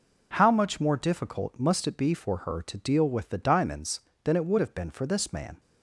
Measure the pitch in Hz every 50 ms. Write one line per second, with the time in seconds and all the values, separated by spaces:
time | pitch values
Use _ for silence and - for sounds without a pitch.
0 | _ _ _ _ _ _ - - 190 226 233 214 208 190 - - 151 151 147 135
1 | - 165 175 - - - - - 98 101 - - 127 156 185 - - - - -
2 | 131 147 170 - - - 95 90 - - 80 82 - - - 101 _ - 139 156
3 | 156 143 123 113 - _ - 95 - 131 151 185 165 87 71 71 78 - - -
4 | _ _ _ _ _ 151 160 175 160 170 202 220 156 - _ - 87 - - -
5 | 131 143 196 208 - - - 78 71 - - - _ _ _ _